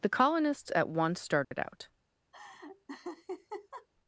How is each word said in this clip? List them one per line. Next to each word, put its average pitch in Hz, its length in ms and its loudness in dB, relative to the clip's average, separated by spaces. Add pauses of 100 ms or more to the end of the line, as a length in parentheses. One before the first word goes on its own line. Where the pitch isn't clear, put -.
The 208 80 2
colonists 294 640 2
at - 160 2
once 160 320 0
started - 400 0
out. - 300 -8 (2250)